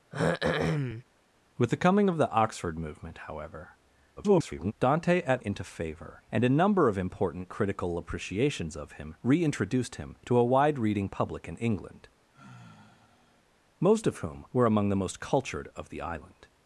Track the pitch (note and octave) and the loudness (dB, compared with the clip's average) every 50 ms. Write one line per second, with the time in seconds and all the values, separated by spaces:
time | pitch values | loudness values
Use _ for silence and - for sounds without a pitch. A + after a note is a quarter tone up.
0 | _ _ - C#3+ - - - - - - - D3+ D#3 D#3+ D#3+ D3 C3+ B2 A2 A2+ | _ _ -4 0 0 0 0 0 -2 -2 0 0 0 0 0 -2 -2 -4 -6 -10
1 | - _ _ _ _ _ _ _ _ _ _ - B2 A#2 D3+ - - F3+ F#3+ G#3 | -14 _ _ _ _ _ _ _ _ _ _ -2 0 0 0 2 2 4 4 4
2 | G#3 F#3+ E3+ D#3 B2+ - - A2 A2 A2 - - - F2 D#2+ D#2+ D#2+ D2 D2 - | 4 2 2 2 0 2 2 2 2 2 -2 -6 -6 -6 -6 -6 -8 -8 -10 -12
3 | - E2 D#2+ - - - D2+ D#2 D2+ D2+ - D2+ D2+ - - _ _ _ _ _ | -14 -14 -14 -14 -14 -12 -12 -12 -12 -12 -14 -16 -18 -18 -20 _ _ _ _ _
4 | _ _ _ - - G3+ G3+ E3+ - - - - E2 G2+ - _ - B2 D3 E3 | _ _ _ -4 4 4 4 4 4 0 -8 -4 -4 -4 -2 _ 2 2 2 2
5 | - F3 F3 F3+ - C3 C3 A#2+ - G#2+ G2+ - G2+ - - - E2 D#2+ D#2 - | 2 2 2 2 2 0 0 0 0 -6 -6 -6 -8 -12 -8 -8 -6 -6 -6 -10
6 | - - - - _ _ - A2 A#2+ B2 C3+ D3+ F3+ G#3 G#3+ F#3 D3+ A#2+ F#2+ G2 | -16 -18 -18 -20 _ _ 0 2 4 4 4 4 4 4 4 4 4 4 4 2
7 | F2+ F2+ - - G#2 F2 D2+ F2+ F2+ _ - - A2 G2 F#2+ - F#2+ F2 E2+ E2+ | -2 -2 -2 -2 -2 -2 -2 -6 -10 _ -4 -2 -2 -2 0 -2 -4 -4 -4 -4
8 | E2 - - E2+ - - F2+ G2+ C3 D3 C#3+ - F2 D#2+ D2+ E2+ D2 - - - | -6 -6 -10 -10 -8 -6 -2 0 0 0 -2 -4 -8 -8 -8 -10 -12 -12 -14 -14
9 | D#2 D#2 D2+ _ - A#2 C#3 F3 E3+ D3 - - G#2+ F#2 B2+ B2+ A#2 - - - | -14 -14 -14 _ 2 2 4 4 4 0 0 -2 -2 0 0 -2 -2 -2 -8 -12
10 | D2+ C2+ C2 - - - A#2+ A#2+ A#2+ A#2+ C3 C3 C#3+ D3+ D3+ C3+ A2 G#2+ G#2 G2+ | -12 -12 -14 -16 -2 2 4 4 4 6 6 4 4 4 2 0 0 0 2 0
11 | G2 F#2+ - - A#2 F2 D#2+ D2+ - - E2 - A#2 A#2 G#2+ E2+ - - - - | -2 -2 -2 -2 -4 -2 -4 -10 -10 -12 -8 -4 -2 -2 -2 -2 -4 -12 -18 -20
12 | - - _ _ _ _ _ - - - B2+ A#2+ - A2 G#2+ G#2+ G#2 - _ _ | -20 -20 _ _ _ _ _ -20 -20 -20 -20 -20 -20 -20 -20 -20 -20 -20 _ _
13 | _ _ _ _ _ _ _ _ _ _ _ _ _ _ _ _ D#3 F#3 A3 A3 | _ _ _ _ _ _ _ _ _ _ _ _ _ _ _ _ 4 4 4 4
14 | - - - - - E2 C#2 C#2+ D2+ - - B2+ B2 A2+ G#2+ G#2+ G2+ G2+ G2 G2 | 2 -2 -2 -2 -10 -10 -10 -12 -16 -2 2 4 4 6 6 4 4 2 2 0
15 | F#2+ F#2 - - - - - C#3 - - - D2+ C#2 - _ - - - - C#2+ | 0 -4 -6 -10 -4 0 0 0 0 -2 -10 -10 -10 -10 _ -14 -14 -12 -10 -10
16 | C#2+ E2 E2+ D#2 - - - _ - _ _ _ _ | -8 -8 -8 -10 -12 -16 -20 _ -20 _ _ _ _